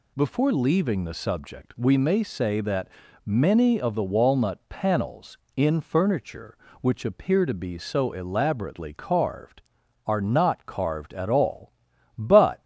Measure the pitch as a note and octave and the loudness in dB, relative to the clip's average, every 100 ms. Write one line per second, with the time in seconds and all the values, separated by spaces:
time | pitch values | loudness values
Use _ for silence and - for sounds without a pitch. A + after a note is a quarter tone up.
0 | _ C3 C#3+ - C#4 E3+ B2 F#3 C#3+ G2 | _ -2 -2 0 0 2 2 2 2 -2
1 | E2+ E2 - F2+ C#2+ - - - B2 C#3 | -2 -4 -4 -4 -6 -16 -18 -2 2 4
2 | C#3 G#3 G#3+ - A2+ G#2+ G#2 F#2+ F2+ - | 2 0 -2 -2 0 0 -2 -4 -6 -18
3 | - - - G#2+ D#3 A3 B3 A#3 B2 A2 | -20 -14 -2 2 4 4 4 2 -2 -2
4 | F#2+ G2+ B2 C3+ G#2 F2 _ - F#3+ E3 | 0 2 2 2 0 -4 _ -4 0 0
5 | - A2+ - - _ - D3 D#3+ - D#3 | -2 -10 -20 -20 _ 0 2 0 0 0
6 | G3 E3+ - - A2 _ - - B2+ B2 | 2 -2 -6 -18 -18 _ -20 -2 -2 0
7 | A2+ - - F#3+ E3+ G2 F2+ F2 - C#3+ | -4 -6 0 2 2 -2 -6 -8 -4 -2
8 | B2+ F#2 F2+ G2 D3 C3+ E2+ C#2 D#2 D2 | -2 -4 -4 -2 0 -2 -6 -8 -10 -10
9 | - F3 A2 - - - _ _ _ _ | -2 0 0 -4 -16 -20 _ _ _ _
10 | - G#2+ G2+ C3+ F3 - - - F2+ D#2 | -4 -2 2 2 2 0 -8 -4 -2 -4
11 | D2+ F#2+ F#2+ C3 C3+ - - _ _ _ | -8 -8 -2 0 0 -4 -18 _ _ _
12 | _ - A2+ G#3 A#2 B1 | _ -12 6 6 6 0